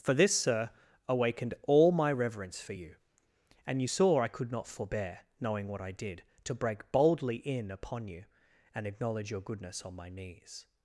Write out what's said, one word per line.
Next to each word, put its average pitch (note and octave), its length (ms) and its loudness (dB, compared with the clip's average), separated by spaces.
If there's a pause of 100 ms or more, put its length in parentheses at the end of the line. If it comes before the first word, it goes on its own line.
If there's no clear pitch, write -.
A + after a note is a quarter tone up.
For C#3 140 2
this, F#3 220 6
sir, A2+ 340 0 (360)
awakened A#2+ 460 0 (100)
all D3+ 280 8
my D#3 200 2
reverence A2 520 -4
for - 120 -10
you; E2+ 240 -12 (680)
and C3 160 -2
you B2 60 -2
saw F3 340 4
I A#2 80 0
could A#2+ 240 -6
not A#2 140 -6
forbear, G2+ 540 -6 (200)
knowing G#2+ 280 -2
what G2+ 120 -6
I F#2+ 120 -8
did, F#2 300 -10 (220)
to C3+ 100 -6
break A2+ 380 -4
boldly C#3 440 4
in B2 340 -6
upon A2 380 -8
you, F2+ 180 -14 (480)
and G#2+ 120 -6
acknowledge G#2+ 440 -4
your G2+ 100 -4
goodness G2 420 -8
on F#2 140 -12
my F2 140 -12
knees. F#2 560 -14 (200)